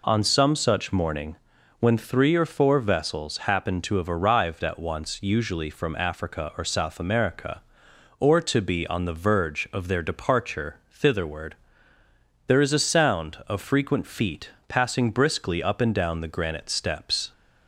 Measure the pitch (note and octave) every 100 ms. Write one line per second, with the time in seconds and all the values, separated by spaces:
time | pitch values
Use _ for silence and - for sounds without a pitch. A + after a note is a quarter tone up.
0 | - G#2+ G#2 - C#3 D3+ - G2+ - F#2+
1 | D#2+ D2 D2+ D#2+ _ _ _ _ A#2+ A2+
2 | - B2+ C#3+ E3+ D#3+ - C#3 C#3+ G#2+ E2+
3 | - D#2 D#2 - - G2 - F#2 - G2+
4 | E2+ E2+ G2+ A#2 E2+ - D#2+ D#2+ E2 D#2+
5 | D#2 - G2 A2 G#2+ F2 D#2 - E2+ D#2
6 | F2 - E2 - D2+ - E2+ G2+ D#2+ -
7 | F2+ A2+ G2+ - - - _ _ - -
8 | _ _ C#3 E3 E3 B2 F#2 F2 D#2 F2
9 | F2 D#2+ G2 G#2 E2 D2+ - G2+ F2 F2+
10 | E2 E2+ - B2 - - D2 - _ _
11 | D3 G#2 D#2+ D2+ D#2 - _ _ _ _
12 | _ _ _ _ - B2+ C#3+ D3 - E3
13 | D3 F#2 D#2+ - - G2+ - C#3 C#3 C3
14 | - - G#2+ D2 - - _ B2+ B2 -
15 | A#2+ B2+ D3+ - - E2+ D#2+ G#2+ A#2 G2+
16 | E2+ E2 D#2+ - D#2+ D#2+ - - F2+ D2+
17 | - - - _ _ _